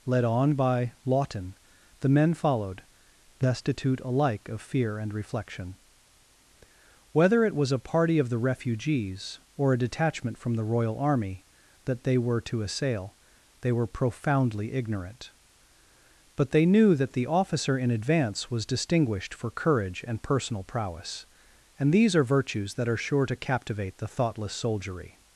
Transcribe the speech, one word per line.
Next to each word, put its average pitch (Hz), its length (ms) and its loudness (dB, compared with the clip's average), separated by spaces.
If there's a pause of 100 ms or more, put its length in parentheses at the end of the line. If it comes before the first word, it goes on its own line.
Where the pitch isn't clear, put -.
Led 127 180 2
on 123 320 2
by 127 380 0 (120)
Lawton, 127 500 -2 (440)
the 131 100 2
men 151 240 6
followed, 110 480 -2 (580)
destitute 131 600 0
alike 127 480 -2
of 110 100 -8
fear 113 380 -2
and 107 160 -6
reflection. 101 640 -8 (1300)
Whether 196 340 6
it 202 100 0
was 143 160 2
a 135 80 0
party 165 380 2
of 135 120 2
the 117 100 0
refugees, 117 1000 -2 (180)
or 135 160 2
a 127 40 2
detachment 123 640 -2
from 120 160 -2
the 110 80 -2
royal 113 340 0
army, 120 480 -2 (400)
that 127 180 -4
they 127 140 2
were 120 240 2
to 113 200 -4
assail, 107 540 -4 (460)
they 123 100 0
were 117 160 0
profoundly 123 880 0
ignorant; 110 580 -6 (1040)
but 143 140 0
they 160 160 4
knew 202 300 8
that 131 180 -2
the 123 140 0
officer 156 500 0
in 123 140 0
advance 120 580 0
was 113 160 -4
distinguished 127 720 -2
for - 160 -8
courage 104 560 -2
and 113 160 -6
personal 117 400 -2
prowess; 92 640 -8 (520)
and 143 140 4
these 208 220 6
are 156 80 6
virtues 117 500 0
that 120 160 -2
are 113 80 0
sure 139 300 0
to 127 80 -4
captivate 107 640 -4
the 107 80 -6
thoughtless 110 460 -4
soldiery. 98 680 -6 (160)